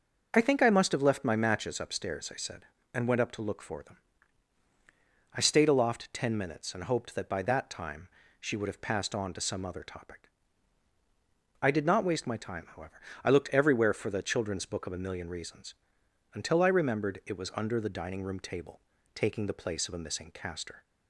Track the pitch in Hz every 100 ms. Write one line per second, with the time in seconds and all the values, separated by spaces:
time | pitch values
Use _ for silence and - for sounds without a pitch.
0 | _ _ _ 226 233 277 226 190 190 147
1 | 139 131 123 110 113 107 85 - 80 -
2 | 95 73 - - - 92 - _ _ 127
3 | 120 120 117 - 104 98 - 73 - -
4 | _ _ _ _ _ _ _ _ _ _
5 | _ _ _ - - 151 151 135 117 117
6 | - - 120 110 90 78 - 92 90 123
7 | - - 95 98 92 131 - - 82 76
8 | 90 _ _ _ - 110 101 - - 107
9 | - 104 95 82 - 98 92 82 - -
10 | - - _ _ _ _ _ _ _ _
11 | _ _ _ _ _ _ 135 151 147 214
12 | 185 160 - 110 - 87 - - 80 -
13 | - - 117 139 - 139 151 120 110 -
14 | 113 98 - 123 104 95 - 98 - 90
15 | 92 92 85 87 82 - - - _ _
16 | _ _ _ 107 - 165 185 190 143 107
17 | 101 95 - 92 92 - 107 117 104 95
18 | 87 95 95 95 - 87 80 - _ _
19 | _ - 110 - 101 - - 82 - 90
20 | 78 - 80 - 90 80 - - _ _